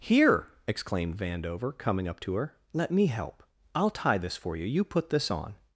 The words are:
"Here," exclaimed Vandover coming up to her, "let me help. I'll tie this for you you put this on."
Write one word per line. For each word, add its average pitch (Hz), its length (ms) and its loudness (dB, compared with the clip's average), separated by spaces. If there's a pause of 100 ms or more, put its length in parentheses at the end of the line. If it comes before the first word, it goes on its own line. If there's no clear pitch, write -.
"Here," 240 440 6 (200)
exclaimed 85 480 -2
Vandover 87 640 -4
coming 95 300 0
up 85 140 -6
to 92 120 -4
her, 120 220 -4 (180)
"let 160 160 -2
me 196 160 4
help. - 380 -4 (320)
I'll 202 160 0
tie 120 260 2
this 87 180 -4
for 82 200 -4
you 82 100 -4
you 147 180 0
put - 280 -2
this 147 180 0
on." - 280 -4 (180)